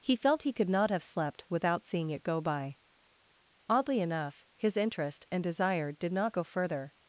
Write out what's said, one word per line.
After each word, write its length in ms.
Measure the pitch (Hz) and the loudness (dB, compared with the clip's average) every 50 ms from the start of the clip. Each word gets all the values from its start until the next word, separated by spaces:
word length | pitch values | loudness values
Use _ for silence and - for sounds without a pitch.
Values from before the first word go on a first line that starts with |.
He 140 | - - 254 | 4 2 2
felt 260 | 233 - 277 311 302 | 4 4 4 4 4
he 100 | - 294 | 2 -4
could 180 | 240 - 208 180 | 0 0 2 2
not 200 | 190 190 208 208 | 4 2 4 2
have 140 | 208 170 - | 2 -2 -4
slept 420 | - - 180 156 147 - - - | -4 -4 -2 -2 -2 -4 -8 -8
without 380 | _ 175 165 - 170 170 175 - | _ -2 0 2 2 0 0 -2
seeing 240 | - - 170 160 156 | -4 -4 -2 -2 -2
it 140 | 151 - _ | -4 -4 _
go 180 | - 165 160 | -2 -2 0
by. 360 | 156 165 147 143 139 139 139 _ _ _ _ _ _ _ _ _ _ _ _ _ _ _ _ _ _ - | 0 -2 -2 -2 -4 -6 -10 _ _ _ _ _ _ _ _ _ _ _ _ _ _ _ _ _ _ 2
Oddly 320 | 220 254 269 - 269 226 | 2 2 2 2 0 2
enough, 460 | 175 170 165 160 151 165 - - - _ _ | 2 0 -2 -2 -4 -6 -8 -12 -20 _ _
his 220 | _ - 214 196 | _ 0 0 2
interest 520 | 208 208 220 - - 151 143 143 - - _ | 2 0 0 0 -2 -4 -4 -4 -8 -10 _
and 120 | - 180 170 | -4 -2 -2
desire 480 | 175 165 - 185 190 190 170 151 147 | -2 0 0 0 2 2 0 -2 -4
did 200 | 147 _ 175 170 | -4 _ -4 -2
not 220 | 185 185 208 226 | 0 0 0 0
go 100 | - 185 | -2 -4
further. 520 | 165 - - 185 180 175 165 139 135 143 _ _ _ | -4 -2 -2 -2 -2 -2 -2 -4 -6 -10 _ _ _